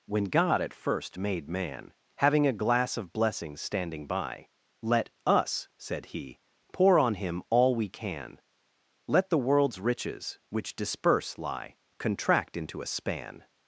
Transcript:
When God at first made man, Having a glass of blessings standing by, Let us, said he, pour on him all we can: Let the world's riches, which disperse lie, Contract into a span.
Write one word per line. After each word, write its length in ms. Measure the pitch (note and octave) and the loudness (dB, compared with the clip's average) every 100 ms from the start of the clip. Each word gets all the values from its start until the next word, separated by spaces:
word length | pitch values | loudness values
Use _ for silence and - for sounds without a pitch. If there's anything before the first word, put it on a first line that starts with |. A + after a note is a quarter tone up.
When 200 | - G#2 | -2 -2
God 360 | G2 D3 F3+ A2 | 2 2 2 2
at 120 | D#2 | 0
first 460 | - D3 G2 - F#2 | -4 -2 -2 -4 -4
made 320 | G2+ F#2 C#2+ | -2 -2 -2
man, 440 | F2+ E2+ B1+ G1+ _ _ - | -4 -4 -8 -14 _ _ 2
Having 300 | C#3+ D3 D3 | 4 6 4
a 40 | |
glass 440 | G#2+ G#2+ B2 B2 - | 2 2 2 0 -4
of 160 | F#2 | -6
blessings 480 | G#2+ A2 - D#2 D2 | 0 0 0 -8 -8
standing 480 | - G2+ F2 D#2 C#2+ | -4 -2 -2 -6 -4
by, 400 | F#2+ C#2 G#1 - _ _ _ | -4 -4 -8 -16 _ _ _
Let 280 | A2+ A#2 - _ | 0 0 0 _
us, 440 | - F#3+ - - - _ | 2 2 2 -6 -8 _
said 280 | - D#2 - | -6 -6 -4
he, 340 | E2+ C2+ - _ _ _ | -8 -8 -14 _ _ _
pour 260 | - F#3+ F3 | 4 6 6
on 160 | B2+ | 4
him 300 | F#2+ F#2 F2 - | 2 -2 -4 2
all 280 | A#2+ B2+ A#2 | 4 4 2
we 120 | G2+ | -2
can: 520 | - G#2 D#2 A#1+ - _ _ _ _ _ _ - | -4 -6 -6 -10 -16 _ _ _ _ _ _ 0
Let 240 | D#3 - | 0 2
the 80 | D#3 | 0
world's 400 | B2 C#3+ C#3+ F#2 | 4 4 4 0
riches, 640 | G#2 B2 E2+ A1+ - - _ | -2 -2 -4 -6 -10 -14 _
which 240 | A2 - | -6 -6
disperse 640 | - G#2 - F3 A2 - - | -6 -6 0 2 2 -2 -6
lie, 380 | D2+ C2 G#1 _ _ _ | -6 -6 -10 _ _ _
Contract 580 | A2+ G2+ - D#3+ - F2 | -2 -2 2 0 0 -8
into 240 | D#2 D#2+ | -6 -8
a 60 | B1+ | -8
span. 580 | - - D#2+ A1 G1+ - _ | -6 -4 -6 -8 -14 -20 _